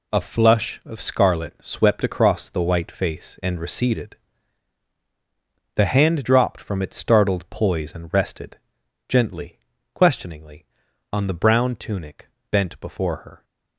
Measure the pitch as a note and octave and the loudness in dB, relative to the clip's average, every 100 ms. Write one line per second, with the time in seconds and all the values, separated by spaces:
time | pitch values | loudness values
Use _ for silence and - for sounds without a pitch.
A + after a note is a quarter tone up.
0 | _ G#2 - - A2+ A2+ - - - A2+ | _ -4 -2 2 4 4 0 -12 -14 -10
1 | - - G2 E2+ E2 _ - - G#2 - | -8 2 2 2 -6 _ -14 2 2 2
2 | A2 - G#2+ F#2+ - F#2+ F2 F2+ E2 - | -6 2 2 2 -4 -2 0 0 -2 -4
3 | F2+ D#2 - - F#2 F2 E2 - B2+ F2+ | -4 -4 -14 -8 -6 -4 -6 -2 -2 -2
4 | - - _ _ _ _ _ _ _ _ | -6 -16 _ _ _ _ _ _ _ _
5 | _ _ _ _ _ _ _ - G2 C3+ | _ _ _ _ _ _ _ 0 2 4
6 | D#3 E3 A#2 C3 G2+ - - G2 F#2+ - | 2 0 2 4 4 -4 -6 -4 -4 -6
7 | - A2 G2 F2+ - - G#2 E2 D#2+ F2 | 2 4 4 0 -6 -2 0 0 -4 -10
8 | E2 G2 F2+ - - - _ _ _ _ | -2 0 0 -8 -14 -16 _ _ _ _
9 | _ B2+ A#2 E2+ D2 _ _ _ _ - | _ 0 0 -6 -12 _ _ _ _ 2
10 | F3 - F2+ D#2 D#2 D2+ _ _ _ _ | 2 2 -10 -14 -16 -20 _ _ _ _
11 | _ G2+ G2 F2 A2 A2+ B2+ A#2+ - G2 | _ -4 -2 2 2 4 0 -4 -6 -8
12 | D2+ - - _ _ G2+ F#2+ - F2+ - | -8 -16 -20 _ _ -2 -2 -6 -12 -4
13 | F#2 D#2+ - - _ _ _ | -4 -4 -10 -20 _ _ _